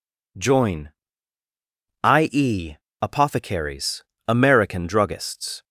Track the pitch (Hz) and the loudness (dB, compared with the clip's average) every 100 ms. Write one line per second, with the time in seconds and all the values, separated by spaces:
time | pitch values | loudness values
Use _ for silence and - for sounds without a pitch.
0 | _ _ _ 98 101 135 117 80 73 _ | _ _ _ -8 0 2 2 -4 -10 _
1 | _ _ _ _ _ _ _ _ _ _ | _ _ _ _ _ _ _ _ _ _
2 | 107 143 156 143 135 101 82 71 _ _ | 2 4 2 0 0 -2 -6 -14 _ _
3 | 107 - 143 127 - 90 73 69 - - | -6 0 0 0 -4 -4 -4 -6 -8 -10
4 | _ _ - 120 135 127 98 92 87 107 | _ _ -2 2 6 6 4 -2 -2 0
5 | 98 82 - - - - _ | 0 -2 -12 -12 -12 -12 _